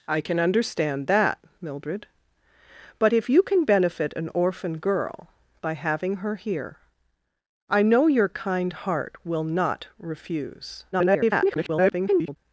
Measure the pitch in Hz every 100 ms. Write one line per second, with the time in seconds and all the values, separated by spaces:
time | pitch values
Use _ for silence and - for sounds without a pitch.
0 | - 156 151 170 170 208 226 - 151 139
1 | 135 202 180 - _ _ 165 143 147 202
2 | - _ _ _ _ _ _ - - _
3 | 220 226 220 285 - 381 269 196 180 -
4 | 151 - 160 175 180 180 175 160 190 190
5 | 107 - - _ _ _ 160 156 160 156
6 | 185 196 208 208 220 165 120 - _ _
7 | _ _ _ _ _ _ _ 208 214 233
8 | 311 262 196 - 202 185 180 - 202 160
9 | - - 170 160 160 170 160 95 - _
10 | 165 156 - 160 123 - - - - 185
11 | 180 196 226 202 392 - - 160 190 180
12 | 196 381 170 135 _